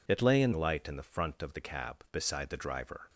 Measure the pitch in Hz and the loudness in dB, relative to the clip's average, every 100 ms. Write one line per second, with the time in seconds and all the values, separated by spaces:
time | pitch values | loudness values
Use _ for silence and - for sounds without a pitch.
0 | - 101 120 139 131 85 80 78 - 69 | 2 4 6 6 4 2 2 0 -4 -10
1 | - - 82 - 76 76 - 71 62 - | -8 -2 -4 -4 -10 -8 -8 -8 -8 -12
2 | - 76 - 73 71 76 73 65 60 - | -8 -4 -2 -4 -6 -6 -4 -6 -6 -12
3 | - | -14